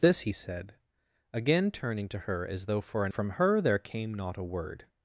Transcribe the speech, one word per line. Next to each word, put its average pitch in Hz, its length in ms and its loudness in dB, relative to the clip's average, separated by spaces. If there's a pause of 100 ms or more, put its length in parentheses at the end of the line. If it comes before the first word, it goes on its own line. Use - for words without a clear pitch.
This 175 200 6
he 107 100 -2
said, 92 440 -8 (560)
again 156 400 2
turning 107 380 -4
to 104 100 -6
her 90 280 -2
as 92 200 -6
though 104 140 2
for 101 260 -2
an 95 80 -4
from 104 220 -2
her 190 300 2
there 113 180 4
came 110 360 -6
not 95 240 -4
a 95 60 -6
word. 87 420 -6 (180)